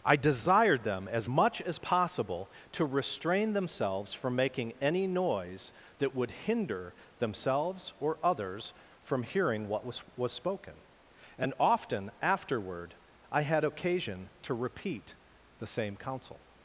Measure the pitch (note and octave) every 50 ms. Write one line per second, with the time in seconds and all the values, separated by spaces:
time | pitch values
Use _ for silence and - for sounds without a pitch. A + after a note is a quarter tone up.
0 | - B2 D3 C#3+ A#2+ D3+ C#3 A#2 A2+ E3 F#3 G#3 A#3 G#3 D3+ B2 G#2+ A2 G2 F#2+
1 | F#2+ G#2 A#2 A#2 G#2 A#2 B2+ D3+ G3 A#3 - - D#3+ F3 D#3 - - - F3+ F3+
2 | F3+ - - - A2+ F#2+ F#2 E2+ G2 - - - - - - - E3 C#3 C3 C#3
3 | B2+ - - - - D#3+ F3+ G3 G#3+ A3 G#3 G3+ F#3 E3+ - - A2+ G2 F#2+ G2
4 | G2+ - - - - B2+ B2 B2+ C3 C3+ C3 C#3 A#2+ A2+ - - C#3 C#3+ E3+ F#3
5 | F#3+ F#3+ F3+ F#3 F#3 E3+ A#2 G2 F2+ F2+ F#2 F#2+ - - - - - - - -
6 | C#3 C3+ B2+ B2+ B2 A#2 - - - - A3+ A#3+ G#3 B2+ G#2 F#2 F2+ F2+ - -
7 | - - - - A#2+ A2 G#2 - - C3+ C3 C#3+ D#3 F3+ F#3+ F#3+ - - - -
8 | C3+ D3+ D#3 - - F3 F3+ A2+ G2+ F#2 F#2 G#2 A#2 - - - - - - -
9 | - - C#3+ B2+ A#2 - - G3 F#3 C#3 A2 G#2+ G#2+ G2 G#2 G#2 A2+ B2 A#2 -
10 | - - - - B2 A#2+ - - - F3 G3 - - - D#2 D#2+ - - - -
11 | - - - - - - - - C3 C3+ - - C#3+ F#3 A#3 A3+ - - B2+ G#2
12 | F#2+ G2+ - - - E3+ F#3+ F#3 - - C#3+ A#2 G2 F#2 F2+ E2+ F2 E2+ - -
13 | - - - - - - - D3 D3+ C#3+ D#3+ D#3 D3+ C#3+ - - - F3 F3 F3+
14 | - - F#2+ F#2 F#2 F2+ - - - - C3+ A2+ B2 B2 - - - G3+ D3+ G2+
15 | - - - - - - - - - - - - A#2 - - A#2+ A2 G#2 G2+ -
16 | - C3+ C3 B2 - - - - - - - -